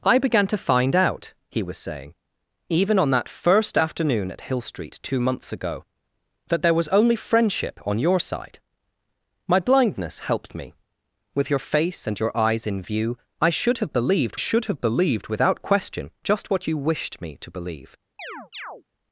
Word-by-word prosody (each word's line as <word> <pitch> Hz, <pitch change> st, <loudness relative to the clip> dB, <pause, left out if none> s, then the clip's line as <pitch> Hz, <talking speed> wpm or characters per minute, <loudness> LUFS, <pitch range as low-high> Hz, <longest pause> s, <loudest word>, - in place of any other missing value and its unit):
"I 255 Hz, -, +6 dB
began 240 Hz, -7 st, +3 dB
to 210 Hz, -, 0 dB
find 130 Hz, -4 st, +2 dB
out," 185 Hz, 0 st, +1 dB
he -, -, -3 dB
was -, -, -5 dB
saying, -, -, -5 dB, 0.5 s
"even 195 Hz, +5 st, +3 dB
on 150 Hz, -8 st, +3 dB
that 125 Hz, -2 st, +1 dB
first 205 Hz, +5 st, +3 dB
afternoon 145 Hz, -, 0 dB
at -, -, -13 dB
Hill 130 Hz, -2 st, -3 dB
Street -, -, -9 dB
two 135 Hz, -, -1 dB
months 130 Hz, +1 st, -2 dB
ago, -, -, -6 dB, 0.6 s
that 170 Hz, +1 st, -1 dB
there 170 Hz, -1 st, +5 dB
was 165 Hz, -1 st, +1 dB
only 220 Hz, +7 st, +5 dB
friendship 225 Hz, -1 st, +1 dB
on 105 Hz, +2 st, -1 dB
your 180 Hz, +8 st, +3 dB
side. -, -, -3 dB, 0.9 s
My 185 Hz, -, +5 dB
blindness 215 Hz, -, +2 dB
helped -, -, -4 dB
me. -, -, -10 dB, 0.6 s
With 140 Hz, +1 st, 0 dB
your 140 Hz, -2 st, +2 dB
face 155 Hz, +4 st, 0 dB
and 105 Hz, -1 st, -3 dB
your 110 Hz, 0 st, -1 dB
eyes 110 Hz, 0 st, +2 dB
in 100 Hz, -3 st, -3 dB
view 110 Hz, +5 st, -3 dB, 0.2 s
I 165 Hz, +2 st, +4 dB
should 240 Hz, +9 st, +2 dB
have 155 Hz, -, -4 dB
believed 125 Hz, -, +1 dB
should 230 Hz, 0 st, +1 dB
have 145 Hz, -, -4 dB
believed 120 Hz, -, +1 dB
without 110 Hz, -1 st, +1 dB
question 200 Hz, -1 st, -1 dB
just 210 Hz, +1 st, 0 dB
what 190 Hz, -4 st, -1 dB
you 160 Hz, -, 0 dB
wished 150 Hz, -, -3 dB
me 80 Hz, -5 st, -9 dB
to -, -, -10 dB
believe. 85 Hz, -6 st, -10 dB
150 Hz, 175 wpm, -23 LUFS, -, 0.9 s, I